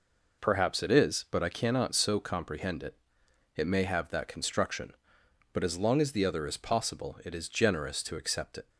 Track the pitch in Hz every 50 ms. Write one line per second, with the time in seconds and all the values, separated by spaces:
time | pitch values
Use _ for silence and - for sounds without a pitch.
0 | _ _ _ _ _ _ _ _ - 110 98 92 92 82 - - 82 82 117 147
1 | 110 76 - - - _ - 90 82 87 - - - 117 123 131 117 - - -
2 | - - 104 101 - - 95 90 80 - - 73 - 95 87 78 78 69 - _
3 | _ _ _ _ _ _ _ _ _ _ _ - 76 85 95 95 92 90 92 85
4 | 80 - - 78 - - - 80 - - - - 95 - - - 58 50 - _
5 | _ _ _ _ _ _ _ _ _ _ _ 90 87 87 85 90 101 113 127 151
6 | 151 139 - 107 95 92 80 80 76 71 - - - - 113 113 - - - -
7 | - 71 - - - 90 - - - - - - 113 107 92 78 71 67 71 -
8 | - - 82 78 - - - 78 73 - - - - _ _